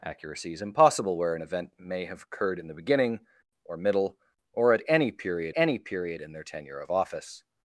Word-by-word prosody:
Accuracy 85 - -9
is 80 - -9
impossible 105 - +5
where 85 -1 0
an 80 - -8
event 85 +2 -6
may 90 0 -7
have - - -13
occurred 95 -1 -3
in 85 -2 -12
the 80 - -12
beginning, 115 - +2 0.5
or 85 - -10
middle, 95 +2 +1 0.3
or 120 0 +5
at 110 - +2
any 160 -2 +5
period 85 -4 -5
any 160 -6 +3
period 90 -4 -6
in 75 - -13
their 80 -1 -13
tenure 70 -2 -11
of - - -13
office. - - -3
90 Hz, 195 wpm, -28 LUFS, 85-115 Hz, 0.5 s, impossible